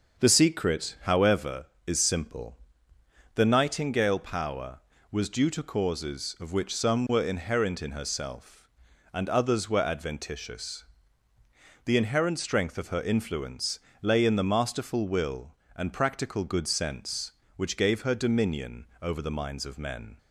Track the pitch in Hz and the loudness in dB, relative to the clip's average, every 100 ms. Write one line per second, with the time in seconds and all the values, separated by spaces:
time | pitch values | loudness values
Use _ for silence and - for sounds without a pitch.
0 | _ _ 127 - 160 - 92 78 - - | _ _ 6 8 6 4 0 0 -4 -8
1 | - 92 101 95 71 65 65 _ - 85 | 2 6 6 4 0 -8 -12 _ -4 0
2 | - 85 76 64 58 - - _ _ - | 2 0 -4 -10 -12 -14 -20 _ _ -20
3 | _ _ _ - 113 123 143 - 147 123 | _ _ _ 2 4 6 2 -2 0 2
4 | 107 95 - 90 76 67 64 65 _ _ | 4 2 -2 -6 -4 -6 -10 -12 _ _
5 | _ 104 98 120 151 156 - 107 92 78 | _ -2 -2 2 0 0 -4 0 0 0
6 | 76 69 - - 82 95 90 - 117 117 | -6 -6 -10 -10 -4 -2 -2 0 2 2
7 | 123 117 80 92 85 117 101 87 76 73 | 2 2 2 -2 -2 0 0 -2 -6 -6
8 | 69 - 71 62 - - _ _ - _ | -6 -6 -6 -10 -16 -20 _ _ -20 _
9 | _ 87 95 120 123 117 95 104 82 80 | _ -6 0 2 2 0 2 0 2 -2
10 | 80 76 - 73 - 58 - - - _ | -6 -8 -8 -10 -10 -12 -12 -12 -18 _
11 | _ _ _ _ _ _ - _ - 120 | _ _ _ _ _ _ -20 _ 2 2
12 | 107 147 170 165 - 117 87 - 82 87 | 4 2 0 -2 0 0 0 -6 -4 -4
13 | 92 110 110 80 64 64 - - _ _ | 0 0 0 -6 -6 -6 -6 -8 _ _
14 | 101 117 117 104 95 107 120 - - 120 | 2 4 4 4 2 2 2 -4 -4 -4
15 | 98 92 76 64 65 _ _ - 90 - | 0 0 0 -4 -12 _ _ -6 -6 0
16 | 135 - 131 107 90 90 80 - 80 64 | -2 0 -4 -4 0 -2 0 -2 -2 -6
17 | - - - _ _ - 95 - 101 113 | -8 -8 -10 _ _ -6 -6 2 2 2
18 | 131 120 123 117 104 76 62 60 - _ | 0 0 2 4 2 0 -6 -12 -18 _
19 | 85 78 76 76 71 69 69 69 71 62 | -4 -2 -2 -4 -4 -6 -10 -8 -8 -8
20 | 55 55 _ | -12 -18 _